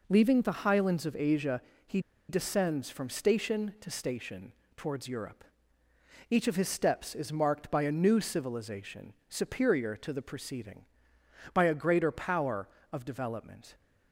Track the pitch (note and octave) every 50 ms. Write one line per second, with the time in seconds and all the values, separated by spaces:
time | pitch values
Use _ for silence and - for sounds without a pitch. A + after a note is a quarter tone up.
0 | _ - F#3 G#3+ A3 A3+ C4+ B3+ - G#3 E3+ - - G#3 G3+ G3+ G3 F#3+ F3+ E3
1 | - - C3 - D3 D3 D#3 D3 C#3 C#3+ B2+ B2 - _ _ _ _ _ - F#3+
2 | - _ _ _ _ - D3+ F3+ - - - G#3 F#3+ E3+ D#3 C#3+ A#2+ - - -
3 | C3+ B2 - - - G#3 A3+ G#3+ - - A3 G#3+ G#3+ G#3 - - - F3 - -
4 | - C#3+ B2+ A#2 - - G#2+ F#2 F#2+ G2 - _ _ _ _ - - D#3 C#3 C3
5 | - B2 B2 A#2 G2+ F2+ - _ - _ _ _ _ _ _ _ _ _ _ _
6 | _ _ - - - _ A#3 A#3 - B3 E3+ F#3 F#3 - - - - E3+ C3+ -
7 | - - - - D3 - D3+ D#3 D3+ D3 D3 D3 - - - D3 D3 D3 D3+ D#3+
8 | F3 G3+ A3+ A3 - - - F3 C3 C3 A#2 A#2 A2 G#2+ G#2 G2 G2+ - - G#2
9 | G2 - - _ _ _ - - C3 - - - B3+ B3+ F#3+ C3+ A#2 G#2+ G#2+ -
10 | - - C#3 C#3 C3+ - D3 C3+ - - C#3 B2 G#2+ G#2 F#2+ F2+ - _ _ _
11 | _ _ _ _ _ _ _ - - - _ F#3+ F3 E3+ D#3 D3 B2+ E3 F3 F3
12 | E3 D3+ - - - - F3+ E3+ D3 C3 A2+ G2 F#2+ - _ _ _ _ - C#3
13 | A#2+ C#3 B2 - C3 A#2 A2+ G#2+ - - F#2+ G#2+ - - - _ _ _ _ _
14 | _ _